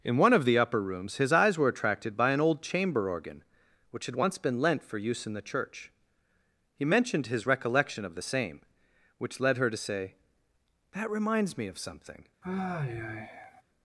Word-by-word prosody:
In 120 - 0
one 225 - +8
of 160 - +6
the 120 -1 +5
upper 120 -2 +3
rooms 95 +1 -7
his 135 -1 +1
eyes 200 +4 +6
were 145 - +5
attracted 110 -2 -1
by 120 +2 +5
an 140 +2 +2
old 160 -2 +3
chamber 175 - -1
organ, 85 -4 -8 0.5
which - - -8
had - - -8
once 185 +1 0
been 130 -4 -2
lent 160 -3 +2
for 110 - -9
use 115 +2 -4
in 110 - -6
the 105 - -7
church. - - -7 0.8
He 140 - -4
mentioned 190 - +3
his 125 +1 -3
recollection 135 -3 +1
of 90 -3 -10
the 90 - -10
same, 110 - -3 0.6
which - - -7
led 135 0 +3
her 125 -2 +2
to 110 - -6
say, 95 -2 -6 0.8
'That 220 +3 -6
reminds 215 -3 0
me 110 -5 -5
of 85 -5 -14
something. - - -12
125 Hz, 180 wpm, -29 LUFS, 105-165 Hz, 0.8 s, one